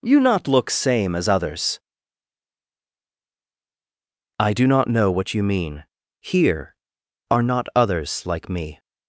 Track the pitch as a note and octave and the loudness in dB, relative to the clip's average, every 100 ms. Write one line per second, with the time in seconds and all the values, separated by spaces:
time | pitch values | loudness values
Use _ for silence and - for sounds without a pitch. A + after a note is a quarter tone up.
0 | G#3+ C#4+ C4 G3+ - C3 - - C3+ B2 | 4 4 4 0 2 0 0 -4 0 0
1 | F#2+ F2 F#2 G2 E2 D2+ - - _ _ | 0 -2 0 0 0 -6 -8 -8 _ _
2 | _ _ _ _ _ _ _ _ _ _ | _ _ _ _ _ _ _ _ _ _
3 | _ _ _ _ _ _ _ _ _ _ | _ _ _ _ _ _ _ _ _ _
4 | _ _ _ - G#2+ G#2 B2+ C3+ - A#2 | _ _ _ -4 -2 2 2 2 2 2
5 | G2+ F2+ F#2+ A2 G2+ G2 D#2+ D2+ - _ | 2 0 -2 -2 0 -2 -4 -10 -16 _
6 | _ _ - F#3 C#3+ D#2 C#2+ _ _ _ | _ _ -4 0 2 0 -8 _ _ _
7 | _ _ _ A#2+ A#2+ B2 - B2 A2 F2 | _ _ _ 0 0 -2 0 0 2 0
8 | D2+ - F2 E2+ - F2+ D#2 D2+ _ _ | -4 -8 -6 -6 -4 -6 -6 -12 _ _